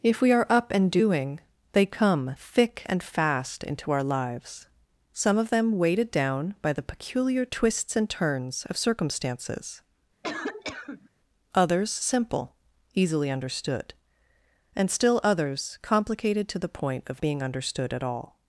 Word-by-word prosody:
If 230 +2 +3
we 250 -1 +7
are 240 -1 +6
up 240 0 +4
and 190 -1 +4
doing 165 -6 +2 0.3
they 200 -1 +7
come 180 - +2
thick 240 -1 +1
and 180 -1 -1
fast 145 -6 -1
into 145 +1 -5
our 140 -1 +2
lives, 130 -3 -4 0.5
some 205 0 +3
of 225 0 +1
them 225 -3 +3
weighted 180 +7 +2
down 145 - -1
by 150 - +1
the 150 - -5
peculiar 255 - -2
twists 230 -1 0
and 215 -1 +1
turns 135 -7 -2
of 180 - -5
circumstances, 145 - -2 1.7
others 185 +3 +4
simple, 240 -1 -1 0.4
easily 160 -7 +2
understood, 130 -1 -4 0.8
and 195 -2 +2
still 240 +4 +4
others 155 -9 0
complicated 215 -1 +1
to 190 - -3
the 180 - -4
point 135 -5 -5
of 125 +1 -9
being 145 -3 -1
understood 130 0 -3
at 125 - -4
all. 125 -2 -6
180 Hz, 140 wpm, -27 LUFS, 135-220 Hz, 1.7 s, we